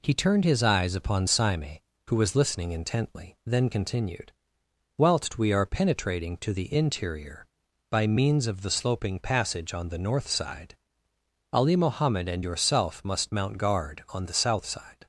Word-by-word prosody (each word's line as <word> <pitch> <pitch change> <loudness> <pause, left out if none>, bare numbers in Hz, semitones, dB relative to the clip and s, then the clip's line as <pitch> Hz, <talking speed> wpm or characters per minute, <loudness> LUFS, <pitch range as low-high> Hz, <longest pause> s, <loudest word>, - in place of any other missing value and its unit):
He 145 - +2
turned 195 +5 +3
his 145 -8 +4
eyes 95 -4 +3
upon 95 0 -1
Sime, 85 -8 +1 0.3
who 120 - 0
was 110 -3 +2
listening 90 -11 +1
intently, 85 +1 -6
then 125 +2 +2
continued: 105 -4 -4 0.7
"Whilst 165 -5 +4
we 105 -2 +2
are 100 0 +3
penetrating 95 - -2
to 105 - -4
the 95 +3 -6
interior 85 - -2 0.4
by 110 -1 +2
means 130 +4 +3
of 95 -4 -4
the 100 -1 0
sloping 115 -6 -2
passage 95 -9 -1
on 85 0 -6
the 85 0 -8
north 120 +9 -2
side, - - -3 0.7
Ali 140 +9 +4
Mohammed 145 - +1
and 90 +1 -4
yourself 85 +1 +1
must 95 0 -1
mount 100 -2 -3
guard 90 -8 -2
on 95 -1 -7
the 90 - -11
south - - +2
side." - - -9
100 Hz, 160 wpm, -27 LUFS, 90-125 Hz, 0.7 s, his